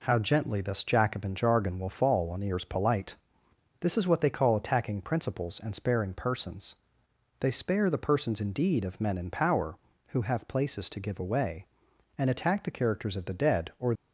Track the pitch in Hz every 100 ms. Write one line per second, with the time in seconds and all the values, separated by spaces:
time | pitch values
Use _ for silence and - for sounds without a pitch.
0 | - 120 107 151 - 104 98 98 - 117
1 | 107 104 98 95 117 117 98 92 95 -
2 | 139 110 85 90 101 90 - 92 104 110
3 | 92 - _ _ _ _ _ _ 175 226
4 | 180 156 147 - 127 110 - 127 110 101
5 | - 160 - 90 85 - - 92 - 120
6 | 98 90 123 123 95 98 - - _ _
7 | _ _ _ _ 135 - - 196 196 147
8 | - 147 - 107 104 95 185 139 92 -
9 | 107 92 87 - 165 131 80 - _ _
10 | _ 135 101 123 - 131 139 - 92 -
11 | 98 95 92 127 110 80 - _ _ _
12 | _ - 131 127 170 196 - - 120 104
13 | 107 95 87 90 147 95 85 - 123 113
14 | _